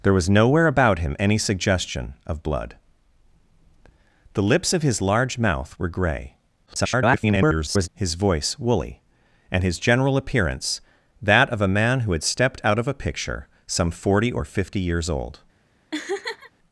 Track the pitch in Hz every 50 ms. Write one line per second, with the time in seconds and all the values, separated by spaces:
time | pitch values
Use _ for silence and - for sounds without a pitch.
0 | - 98 98 92 82 95 101 104 110 123 143 160 165 156 131 139 131 113 95 82
1 | 85 71 71 - 98 101 107 107 - - 104 90 - 107 95 87 - - - 69
2 | 62 60 60 _ _ - 82 76 _ 80 73 62 57 60 - - _ _ _ _
3 | _ _ _ _ _ _ _ _ _ _ _ _ _ _ _ _ _ - _ _
4 | _ _ _ _ _ - _ 113 98 101 135 180 - - - 175 156 143 107 -
5 | 95 95 101 113 131 127 - 123 117 104 80 65 67 - - - 90 85 80 92
6 | 92 82 71 60 - 64 _ _ _ _ _ _ _ _ - - 98 - - 123
7 | 127 123 123 - - 110 101 98 151 156 156 80 76 - - 101 90 - _ -
8 | 101 87 82 85 101 98 87 76 - - - - 127 117 120 90 62 58 60 _
9 | _ _ _ _ _ _ _ _ _ _ - 92 92 92 85 - - 120 120 127
10 | 135 139 135 135 131 - - 123 92 73 65 67 - - - - _ _ _ _
11 | _ _ _ _ - 98 104 117 139 - 117 104 104 95 95 104 110 120 131 131
12 | 117 104 87 78 - - - - 123 127 - - - 113 104 113 117 143 135 -
13 | - 85 73 - - - 60 55 - _ _ _ _ - - - 87 85 82 -
14 | - 101 98 101 113 123 131 - - - - 107 92 - - 101 92 85 85 85
15 | 82 87 78 67 60 58 - - _ _ _ _ _ _ _ _ _ _ 320 302
16 | - - 381 392 - - 427 - 554 - _ _ _ _